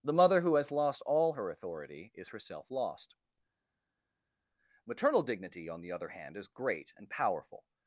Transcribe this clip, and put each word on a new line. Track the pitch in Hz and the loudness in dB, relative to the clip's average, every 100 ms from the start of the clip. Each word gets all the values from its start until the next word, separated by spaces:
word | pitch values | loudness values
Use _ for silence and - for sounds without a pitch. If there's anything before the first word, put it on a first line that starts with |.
The | 139 | 4
mother | 160 180 185 | 6 8 8
who | 170 | 6
has | 147 143 | 4 4
lost | 143 147 135 | 0 0 0
all | - 151 165 | 0 2 2
her | 143 95 | 0 -6
authority | 76 87 80 73 73 101 | -6 -8 -8 -10 -12 -14
is | - 90 | -14 -12
herself | - - 76 - | -12 -10 -12 -8
lost. | 131 110 73 - _ _ _ _ _ _ _ _ _ _ _ _ _ _ _ _ _ | -4 -4 -6 -16 _ _ _ _ _ _ _ _ _ _ _ _ _ _ _ _ _
Maternal | - 120 269 262 | -12 0 2 4
dignity, | 127 104 92 87 82 | 0 -4 -6 -10 -10
on | 85 | -10
the | 87 | -8
other | 87 85 | -8 -8
hand, | 82 73 87 | -10 -12 -12
is | 95 | -14
great | - 127 82 - - | -6 -4 -4 -8 -20
and | 98 | -14
powerful. | - 120 82 - - _ _ | -2 0 -2 -6 -20 _ _